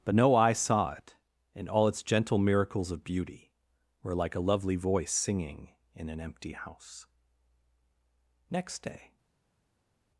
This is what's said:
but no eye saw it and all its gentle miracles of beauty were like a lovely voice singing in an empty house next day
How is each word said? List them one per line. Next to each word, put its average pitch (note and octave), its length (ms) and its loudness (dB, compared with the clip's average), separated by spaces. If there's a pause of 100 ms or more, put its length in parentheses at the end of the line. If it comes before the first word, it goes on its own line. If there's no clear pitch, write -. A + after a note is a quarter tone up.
but G2+ 120 0
no B2 220 6
eye A2+ 180 6
saw G2+ 400 2
it - 240 -20 (380)
and F#2 140 -10
all G#2+ 180 4
its G#2 160 -2
gentle G#2+ 360 2
miracles G2 520 2
of D#2+ 140 -6
beauty F2+ 480 -6 (500)
were F#2 120 -4
like E2+ 200 -2
a F2+ 60 -2
lovely F#2+ 360 0
voice F#2 340 0
singing E2+ 640 -6 (180)
in E2 160 -10
an D#2 120 -10
empty D#2 320 -12
house - 520 -16 (1400)
next - 320 -6
day - 300 -14 (1080)